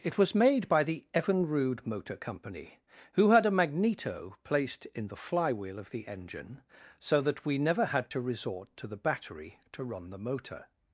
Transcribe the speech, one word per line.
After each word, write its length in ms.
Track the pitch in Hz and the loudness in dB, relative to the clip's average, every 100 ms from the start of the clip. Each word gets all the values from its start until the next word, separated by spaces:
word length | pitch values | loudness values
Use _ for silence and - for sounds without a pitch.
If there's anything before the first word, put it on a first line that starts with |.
It 140 | 175 - | -2 2
was 160 | 190 | 4
made 340 | 202 247 277 - | 6 6 4 4
by 160 | 156 | 2
the 220 | 151 165 _ | 2 -2 _
Evinrude 720 | 170 165 190 165 151 131 123 | 0 2 2 2 2 2 0
Motor 300 | 113 104 - | -4 -6 -6
Company, 640 | 98 - 95 98 87 67 - _ - - | -8 -8 -10 -10 -12 -12 -20 _ -20 -4
who 160 | - 208 | 4 8
had 160 | 226 | 8
a 60 | 214 | 6
magneto 840 | 190 165 151 220 214 - 85 87 101 | 2 2 2 0 0 -6 -8 -10 -16
placed 440 | - 147 135 - - | -2 0 0 -8 -10
in 140 | - 104 | -8 -8
the 60 | |
flywheel 600 | 101 - 175 160 110 95 98 | -8 -4 0 0 -2 -4 -8
of 140 | 98 | -8
the 160 | 117 104 | -10 -8
engine 560 | 98 90 78 - 131 _ - - _ | -12 -10 -12 -12 -16 _ -20 -20 _
so 220 | - 147 | 0 2
that 240 | 143 147 | 2 -2
we 140 | 147 139 | -2 0
never 260 | 147 175 | 2 2
had 240 | 226 131 - | 2 0 0
to 120 | 139 | -4
resort 480 | 123 113 120 92 101 - | -4 -4 -4 -8 -12 -14
to 100 | 110 | -12
the 80 | |
battery 640 | 104 160 135 - 78 80 - _ | -4 -4 -4 -8 -14 -14 -16 _
to 100 | - | -12
run 260 | 127 98 87 | -8 -8 -10
the 80 | 95 | -10
motor. 500 | 113 135 - 76 - _ _ | -6 -6 -8 -14 -14 _ _